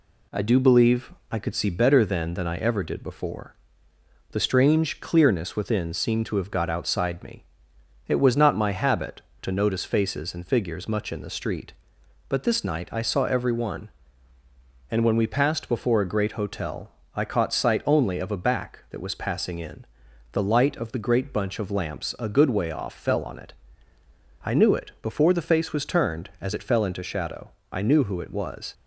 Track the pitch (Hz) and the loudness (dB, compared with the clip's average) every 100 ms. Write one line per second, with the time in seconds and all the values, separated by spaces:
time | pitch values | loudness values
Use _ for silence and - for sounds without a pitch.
0 | _ _ _ 110 104 127 131 123 120 123 | _ _ _ -4 2 4 8 8 6 4
1 | - - _ 110 - - 104 87 120 143 | -2 -20 _ -4 -4 -2 -2 2 4 6
2 | 98 92 82 90 85 87 110 110 85 85 | 4 0 -2 -2 -4 -2 -2 -2 -4 -6
3 | 92 - 85 90 - _ _ _ _ _ | -8 -8 -8 -8 -14 _ _ _ _ _
4 | _ _ _ 110 - 127 139 156 160 - | _ _ _ -4 2 4 6 4 0 -6
5 | - 165 143 87 85 - 104 107 85 85 | 2 6 6 4 -2 -6 0 0 0 -4
6 | - 113 110 104 95 92 85 85 - - | -2 -2 0 -2 -2 -2 -2 -2 -2 -2
7 | 90 87 - - _ _ _ - _ - | -2 -4 -12 -16 _ _ _ -20 _ -20
8 | - 147 135 123 147 101 104 95 135 104 | -2 4 4 6 4 4 0 0 0 0
9 | 73 - _ _ - 95 104 95 - 110 | -2 -10 _ _ -4 0 2 0 -2 0
10 | 98 - 78 87 87 123 90 82 95 107 | 0 -4 -8 -10 0 0 0 -8 -4 -4
11 | - 78 80 - 117 87 - - _ _ | -4 -8 -8 -6 -4 -4 -8 -20 _ _
12 | - _ _ 135 233 226 95 82 90 113 | -20 _ _ -2 0 -2 -2 -4 -4 -4
13 | 117 143 127 123 123 117 113 71 107 _ | -2 -2 0 0 0 -2 -2 -6 -10 _
14 | - _ _ - _ - - _ - 113 | -20 _ _ -20 _ -20 -20 _ -4 0
15 | 113 113 110 - 143 156 - 117 127 110 | 2 2 0 0 0 -2 -4 -4 0 0
16 | 95 104 104 - 104 - 85 62 104 _ | 2 0 -2 -2 -6 -4 -6 -6 -14 _
17 | _ - 110 120 113 - 123 110 - 156 | _ -6 -2 -2 0 0 0 0 2 2
18 | 110 90 95 98 123 123 - - _ - | 2 -2 -2 -2 0 -2 -6 -16 _ -10
19 | 95 - - 87 - 85 80 - - _ | -8 -6 -6 -6 -6 -6 -8 -12 -20 _
20 | - - - 113 98 117 139 - 113 117 | -20 -20 -6 -2 2 2 2 0 -8 -4
21 | 107 120 - 110 95 - 98 101 80 73 | 0 0 0 -4 -4 -4 -4 -2 -2 -6
22 | - - 113 110 151 104 82 73 58 - | -10 -6 0 4 4 4 -2 -4 -8 -6
23 | - 113 - - - - - - _ _ | -2 -2 -2 -12 -16 -20 -20 -20 _ _
24 | _ _ _ - 110 123 220 127 - - | _ _ _ -10 -2 4 4 4 -2 -8
25 | 110 - 160 175 - 160 160 151 - 180 | -8 2 2 2 2 0 0 -4 0 0
26 | 113 80 - - 98 104 - 117 101 90 | 0 -2 -10 -8 -6 -6 0 2 2 -2
27 | 90 98 82 - - _ _ 90 104 156 | -6 -4 -4 -8 -14 _ _ -2 2 4
28 | 104 90 82 101 80 - - - | 2 -2 -4 -6 -6 -8 -14 -16